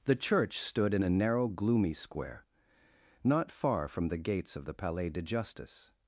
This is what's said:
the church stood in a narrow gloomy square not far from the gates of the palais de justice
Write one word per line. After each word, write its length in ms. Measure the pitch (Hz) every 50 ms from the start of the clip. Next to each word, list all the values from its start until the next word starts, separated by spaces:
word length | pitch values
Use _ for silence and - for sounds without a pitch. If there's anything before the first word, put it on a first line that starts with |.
| _
the 100 | - 135
church 420 | 123 - - 214 185 117 92 -
stood 380 | - - - - - 104 104 104
in 80 | 98 95
a 60 | 90
narrow 360 | 90 95 107 113 117 123 123
gloomy 460 | 117 92 85 101 110 120 113 101 82 76
square 520 | - - - - 76 67 65 60 - _ _ _ _ _ _ _ _ _ _ _ _ _ _ _ _ -
not 280 | 127 143 160 - -
far 360 | - - - 143 113 85 73
from 200 | 73 - 92 85
the 100 | 82 87
gates 380 | 82 80 104 101 92 - - -
of 100 | 76 69
the 100 | 71 76
palais 360 | - 98 87 82 90 90 85
de 120 | 76 90
justice 720 | 87 - 113 117 110 - - - 64 - - - - - _ _ _